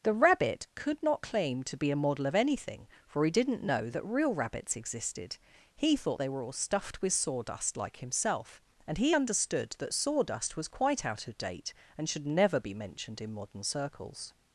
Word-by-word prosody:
The 220 Hz, -, +4 dB
Rabbit 335 Hz, +11 st, +6 dB
could 300 Hz, +1 st, -2 dB
not 305 Hz, -1 st, +3 dB
claim 145 Hz, -, -1 dB
to 130 Hz, -, -6 dB
be 145 Hz, -2 st, +1 dB
a -, -, +1 dB
model 145 Hz, -1 st, +1 dB
of 140 Hz, -, 0 dB
anything, 245 Hz, +6 st, +1 dB, 0.2 s
for 145 Hz, -, 0 dB
he 155 Hz, -, +5 dB
didn't 235 Hz, -, +2 dB
know 115 Hz, -6 st, +1 dB
that -, -, -4 dB
real 270 Hz, +9 st, +2 dB
rabbits -, -, -2 dB
existed; -, -, -5 dB, 0.4 s
he 300 Hz, +1 st, +4 dB
thought 255 Hz, -, -2 dB
they 135 Hz, -1 st, -1 dB
were 135 Hz, -2 st, -4 dB
all 130 Hz, -, -9 dB
stuffed 200 Hz, +5 st, -2 dB
with 190 Hz, -1 st, +2 dB
sawdust 125 Hz, -, 0 dB
like -, -, -6 dB
himself, 60 Hz, -, -1 dB, 0.2 s
and 155 Hz, -, -4 dB
he 300 Hz, -, +5 dB
understood 260 Hz, -10 st, +2 dB
that -, -, -5 dB
sawdust 285 Hz, -, +1 dB
was 160 Hz, 0 st, -3 dB
quite 270 Hz, 0 st, +1 dB
out -, -, -4 dB
of -, -, -12 dB
date -, -, -6 dB, 0.2 s
and 155 Hz, +1 st, -3 dB
should 150 Hz, -3 st, -3 dB
never 185 Hz, +7 st, +5 dB
be 100 Hz, -2 st, -8 dB
mentioned 105 Hz, +1 st, -9 dB
in 110 Hz, 0 st, -7 dB
modern 100 Hz, -1 st, -11 dB
circles. 140 Hz, +6 st, -4 dB
160 Hz, 195 wpm, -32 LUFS, -, 0.4 s, Rabbit